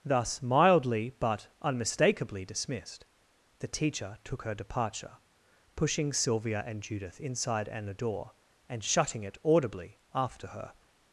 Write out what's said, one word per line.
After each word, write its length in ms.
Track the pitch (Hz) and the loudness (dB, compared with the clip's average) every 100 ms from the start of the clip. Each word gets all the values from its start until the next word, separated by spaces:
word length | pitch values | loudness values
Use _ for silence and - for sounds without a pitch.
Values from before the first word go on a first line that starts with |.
Thus 380 | 139 127 110 - | 2 2 2 -4
mildly 720 | 123 131 185 175 127 113 117 - | 2 6 8 8 4 0 -2 -2
but 300 | 117 107 - _ | 0 0 -6 _
unmistakably 800 | 151 123 113 - 165 208 127 101 | -2 0 -2 4 4 4 -4 -6
dismissed, 600 | 95 - - 117 - - - _ _ _ _ _ | -6 -6 -6 -6 -8 -18 -20 _ _ _ _ _
the 80 | 131 | -8
teacher 500 | - 156 - 98 110 | -2 -2 -2 -10 -12
took 180 | - 135 | -10 -8
her 120 | 110 | -6
departure, 640 | 104 98 127 110 - - - _ _ _ _ _ | -8 -6 -2 -2 -4 -12 -18 _ _ _ _ _
pushing 360 | - 151 - 147 | -2 0 0 0
Sylvia 520 | - - 113 113 104 | 0 2 0 0 -2
and 160 | 117 107 | -4 -8
Judith 380 | - 104 92 - | -6 -8 -8 -10
inside 480 | 139 120 - 110 104 | -8 -4 -2 -2 -2
an 280 | 113 101 95 | -6 -8 -4
door 360 | 120 98 - _ _ _ _ | -4 -4 -8 _ _ _ _
and 160 | 120 | -6
shutting 400 | - 175 147 120 | 2 2 2 -2
it 140 | 101 - | -8 -2
audibly 540 | 160 165 120 95 85 - _ | 6 6 4 -6 -12 -18 _
after 340 | 131 127 - - | -2 -2 -4 -12
her. 240 | - - - _ _ _ | -12 -12 -16 _ _ _